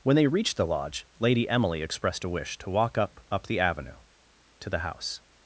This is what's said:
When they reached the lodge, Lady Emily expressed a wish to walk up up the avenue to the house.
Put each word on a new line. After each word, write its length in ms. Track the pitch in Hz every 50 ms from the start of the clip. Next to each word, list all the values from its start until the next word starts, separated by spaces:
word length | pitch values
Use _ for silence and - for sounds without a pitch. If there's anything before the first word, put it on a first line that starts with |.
| _
When 120 | 135 139
they 100 | 156 151
reached 320 | 139 143 196 226 - -
the 80 | - 92
lodge, 400 | 82 82 71 69 76 - - - _ _ -
Lady 280 | 113 120 127 117 120
Emily 360 | - 113 123 113 87 82 78 78
expressed 400 | 80 - - - 95 - - -
a 60 | 90
wish 280 | 87 85 - - - -
to 120 | - 98
walk 260 | 92 104 113 117 -
up 240 | 117 104 - - - - _
up 140 | 101 98 -
the 140 | - 113 90
avenue 380 | 92 90 82 76 67 60 - - - _ _ _ _ _ _ _ _ _ _ _
to 80 | - 101
the 100 | 92 85
house. 420 | 85 82 - - - - - - _ _ _ _ _